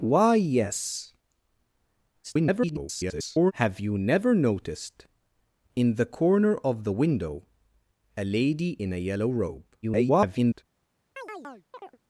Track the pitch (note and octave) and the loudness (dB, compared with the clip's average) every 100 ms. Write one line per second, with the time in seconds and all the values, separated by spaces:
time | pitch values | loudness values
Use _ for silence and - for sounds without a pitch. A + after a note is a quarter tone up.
0 | A2 D#3 A3 A3+ E3+ B2 G2+ - - - | 4 4 6 4 4 2 0 -4 -6 -10
1 | - _ _ _ _ _ _ _ _ _ | -12 _ _ _ _ _ _ _ _ _
2 | _ _ - D#3 E3 G3 F3 D3+ - - | _ _ -4 0 2 2 -2 -4 -8 -6
3 | F#2 F2 - D#3+ F3+ - A2+ F#2+ G#2 G2+ | -4 -4 -2 2 2 2 -2 0 -4 -2
4 | G2 F3 A#3+ A3 B2+ G2 - - - - | 0 2 2 2 2 0 -6 -10 -14 -18
5 | - _ _ _ _ _ _ B2 B2 A2+ | -20 _ _ _ _ _ _ 0 0 2
6 | A#2 - E3+ G3 G#3 - C3+ A#2 G#2 G2 | -2 2 4 4 4 2 -2 -2 -2 0
7 | D#3+ B2 E2 D2 _ _ _ _ _ _ | 2 0 -2 -8 _ _ _ _ _ _
8 | _ - G2 G#2 C3+ D#3 F3 - F#2+ F2+ | _ -8 -2 0 0 0 -4 -4 -6 -4
9 | F2+ G2+ A2+ B2 F2 C2+ - _ A2 A2 | -4 -2 -2 -2 -4 -6 -18 _ -2 0
10 | B2 D#3+ G#3 G#2+ B2 - _ _ _ _ | 2 2 2 2 0 0 _ _ _ _
11 | _ C5+ G#4+ G4+ C#4 A3+ _ A#4 G4 A#3+ | _ -16 -14 -14 -14 -20 _ -20 -20 _